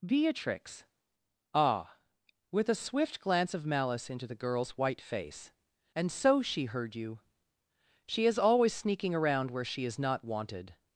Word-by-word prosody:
"Beatrix! 295 - 0 0.7
Ah!" - - +3 0.5
with 215 +4 +1
a 230 - +5
swift 295 +9 -2
glance 180 -2 +2
of 175 -5 -5
malice 135 -5 -1
into 125 -1 -7
the 125 0 -10
girl's 125 +1 -2
white 130 0 -1
face 75 - -8 0.4
"and 170 +2 -1
so 270 - +5
she 160 - -1
heard 120 -2 -6
you? 110 0 -8 0.9
She 225 - +1
is 230 0 +4
always 230 +1 +6
sneaking 195 -3 -1
around 140 -5 +1
where 125 0 -4
she 130 +2 -3
is 120 0 -6
not 130 -3 -1
wanted. 105 -5 -7
140 Hz, 155 wpm, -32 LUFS, 120-205 Hz, 0.9 s, always